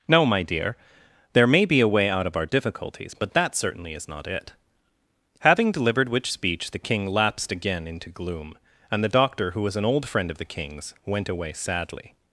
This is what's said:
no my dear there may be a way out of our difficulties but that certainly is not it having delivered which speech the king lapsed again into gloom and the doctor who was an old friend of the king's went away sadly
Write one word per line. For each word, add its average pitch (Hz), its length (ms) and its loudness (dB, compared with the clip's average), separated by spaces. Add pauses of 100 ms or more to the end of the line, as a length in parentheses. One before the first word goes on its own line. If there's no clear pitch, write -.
no 165 180 6
my 101 180 4
dear 85 340 -4 (560)
there 120 140 8
may 165 180 6
be 160 140 2
a 117 80 6
way 101 220 4
out 92 180 0
of 85 80 -6
our 80 100 0
difficulties - 680 -4
but 104 200 -8
that 170 220 0
certainly 87 380 -4
is 76 140 -12
not 73 200 -12
it - 260 -8 (840)
having 214 320 4
delivered 127 380 2
which 120 240 -2
speech - 400 -4
the 98 80 -8
king 101 280 -2
lapsed 104 460 0
again 90 340 -4
into 82 220 -10
gloom 85 480 -10 (340)
and 107 140 0
the 107 40 0
doctor 113 440 2
who 104 100 -4
was 101 140 -2
an 104 80 -2
old 135 240 0
friend 90 220 -2
of 78 80 -10
the 85 60 -10
king's 73 500 -12 (120)
went 101 220 -4
away 85 240 -6
sadly - 600 -8 (180)